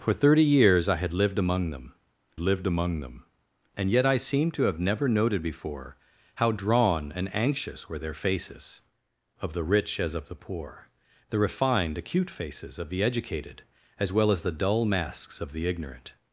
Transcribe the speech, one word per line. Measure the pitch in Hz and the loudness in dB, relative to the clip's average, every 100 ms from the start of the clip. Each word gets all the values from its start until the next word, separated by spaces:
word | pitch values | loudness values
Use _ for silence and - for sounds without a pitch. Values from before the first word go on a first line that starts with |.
For | - | 0
thirty | - 143 151 | 4 6 6
years | 151 143 107 90 85 | 6 8 8 6 4
I | |
had | 82 87 | 0 0
lived | 90 101 95 | 0 0 2
among | 90 92 87 | 0 0 -2
them | 69 64 _ _ _ _ - | -6 -12 _ _ _ _ -4
lived | 87 95 90 | -2 0 0
among | 85 87 80 | 0 0 -2
them, | 65 64 - _ _ _ _ - | -6 -14 -20 _ _ _ _ -4
and | 95 | 0
yet | 117 131 | 2 2
I | 135 | 0
seemed | - 135 165 | 0 0 0
to | 151 | 2
have | 117 82 | 0 2
never | 92 107 139 | -2 0 2
noted | 107 113 101 | 2 2 0
before | 82 76 80 71 65 - _ _ _ - | -2 -6 -8 -8 -12 -18 _ _ _ -2
how | 117 | 0
drawn | 107 98 120 107 82 73 85 | 0 2 4 4 2 -2 -4
and | 92 | -4
anxious | 104 127 135 - 69 - | 0 0 -2 -8 -10 -10
were | 80 | -6
their | 78 | -6
faces, | 78 98 95 - - - - _ _ _ _ _ _ | -4 -2 -2 -4 -12 -16 -16 _ _ _ _ _ _
of | 85 | -6
the | 82 | -4
rich | 80 104 95 - | 2 2 2 -4
as | 85 | -4
of | 80 78 | -4 -8
the | - | -16
poor, | - 90 69 - - _ _ _ _ | -10 -8 -8 -14 -20 _ _ _ _
the | 107 | 0
refined, | 104 - 135 113 82 78 | 0 2 2 2 2 -2
acute | - 180 185 | -2 -2 -2
faces | - 78 - 69 69 | -6 -8 -8 -12 -10
of | 80 | -6
the | 92 | 0
educated | 110 120 - 78 - - _ _ _ - | 0 0 -4 -8 -8 -18 _ _ _ -6
as | 95 | 0
well | 101 107 | 2 4
as | 92 | 2
the | 90 | 0
dull | 78 95 110 113 | 0 0 2 2
masks | 95 78 - - - | 0 -2 -8 -14 -10
of | 76 | -8
the | 78 85 | -2 -2
ignorant. | 82 71 64 - _ _ | -2 -8 -12 -18 _ _